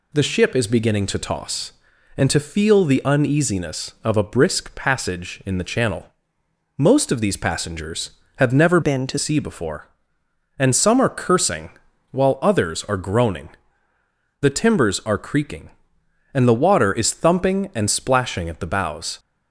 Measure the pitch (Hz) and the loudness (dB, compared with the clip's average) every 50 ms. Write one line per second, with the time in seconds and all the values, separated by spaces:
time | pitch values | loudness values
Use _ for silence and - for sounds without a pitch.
0 | _ _ - 147 139 - - - 226 220 - 131 120 101 117 117 110 113 104 104 | _ _ -2 0 0 0 2 2 0 2 2 -2 0 2 0 2 2 2 0 0
1 | 98 95 - - - - 87 71 - - - - - - _ _ _ _ _ _ | -2 -2 -4 -6 -4 -4 -6 -6 -6 -8 -10 -10 -10 -12 _ _ _ _ _ _
2 | _ _ - - 135 131 - 147 143 - - 208 208 214 208 196 185 143 135 - | _ _ -2 0 0 2 2 0 -2 0 -2 0 4 4 6 4 6 4 2 2
3 | - 135 143 143 147 131 143 147 139 117 104 95 87 78 76 - - - - _ | 2 0 2 2 2 0 0 0 0 -2 -2 -4 -4 -6 -10 -10 -12 -12 -16 _
4 | - 117 107 107 101 - - 117 143 - - - - - - - - 143 131 - | -2 0 0 0 0 0 2 2 2 4 2 -4 -8 -10 -16 -4 -2 -2 -2 -2
5 | - 98 90 87 90 - - - - 98 95 90 85 - - - 120 107 85 85 | -4 -6 -6 -8 -10 -12 -14 -12 -6 -4 -4 -4 -4 -4 -4 -2 -2 -2 -4 -6
6 | - - _ _ _ _ _ _ _ _ _ _ _ _ _ - 135 180 269 302 | -12 -18 _ _ _ _ _ _ _ _ _ _ _ _ _ 2 6 6 6 6
7 | 294 - 147 120 107 98 92 - - 95 82 - - 85 82 80 78 80 82 - | 4 0 -2 0 0 -2 -2 -2 -4 -4 -4 -4 -8 -8 -8 -10 -10 -10 -10 -10
8 | - - _ _ _ _ _ - 135 120 131 139 160 175 180 170 - 151 139 127 | -10 -12 _ _ _ _ _ 0 0 4 4 4 4 6 4 2 2 2 -2 -2
9 | 131 127 - 143 - - 151 147 - - - - 85 78 76 76 - _ _ _ | -4 -4 -6 -6 -4 -2 -2 -2 -2 -4 -10 -8 -8 -8 -8 -10 -14 _ _ _
10 | _ _ _ _ _ _ _ _ _ _ _ - 135 131 123 - - 208 233 269 | _ _ _ _ _ _ _ _ _ _ _ 0 0 2 2 2 2 2 4 4
11 | 247 - - - - - 180 180 - - 87 78 80 82 _ _ _ _ _ _ | 2 0 -2 -6 0 0 0 2 2 -2 -4 -8 -10 -16 _ _ _ _ _ _
12 | _ _ - 127 135 135 135 - 156 196 202 156 98 82 80 - - - 104 92 | _ _ -2 0 2 2 2 2 0 2 2 2 0 0 -4 -8 -4 -4 -6 -4
13 | 90 95 95 117 123 110 90 71 - - - _ _ _ _ _ _ _ _ _ | -4 -2 0 2 2 2 0 -6 -10 -16 -20 _ _ _ _ _ _ _ _ _
14 | _ _ _ _ _ _ _ _ - 139 139 - - 226 226 180 120 101 95 - | _ _ _ _ _ _ _ _ 0 0 0 2 2 2 2 4 2 0 0 -4
15 | - 110 104 95 - - - 147 147 - - 76 - - _ _ _ _ _ _ | -2 -4 -4 -4 -4 -4 -4 -4 -4 -4 -12 -16 -16 -20 _ _ _ _ _ _
16 | _ _ _ _ _ _ - 139 123 123 113 117 147 185 202 170 113 98 95 117 | _ _ _ _ _ _ 0 2 4 4 4 4 4 4 4 4 4 2 0 0
17 | 107 - - _ - 165 180 185 185 190 190 196 196 - _ 113 104 101 - - | -2 -4 -4 _ 0 2 2 2 0 0 -2 -2 -4 -6 _ -2 -2 -2 -2 -4
18 | - 131 131 127 123 - - 98 87 82 82 - - 82 - 98 92 80 76 80 | 0 0 0 0 0 -2 -6 -6 -6 -6 -8 -8 -8 -4 -2 -2 -2 -4 -6 -8
19 | - - - - _ _ _ _ _ _ | -10 -12 -12 -12 _ _ _ _ _ _